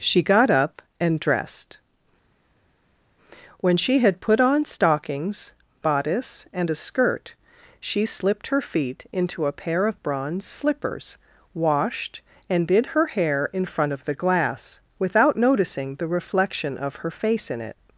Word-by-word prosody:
She 180 - +5
got 220 +9 +6
up 135 +4 +2 0.2
and 165 -2 +1
dressed. - - -2 1.8
When 180 -2 +3
she 260 +9 +3
had 195 -6 +4
put 220 0 +3
on 285 +4 +4
stockings, 155 +4 0 0.3
bodice, 155 - -1
and 180 -2 -2
a 160 - 0
skirt 250 +10 -1 0.5
she 205 +1 -1
slipped 205 -1 -1
her 275 0 +2
feet 140 - -4
into 180 -4 -2
a 145 - 0
pair 175 +7 -1
of 220 - -4
bronze 145 +7 -3
slippers, 295 0 -2 0.4
washed, 165 - -1 0.3
and 175 -3 +1
did 210 +8 +4
her 315 +1 +2
hair 155 - 0
in 185 -1 -1
front 150 -5 -1
of 135 -1 -8
the 145 - -3
glass 180 +1 -1 0.2
without 215 +10 +4
noticing 190 - +1
the 165 +3 -5
reflection 175 -5 -1
of 140 +1 -6
her 165 - -5
face 220 +4 -1
in 115 - -5
it. 110 0 -10
180 Hz, 145 wpm, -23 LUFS, 150-215 Hz, 1.8 s, got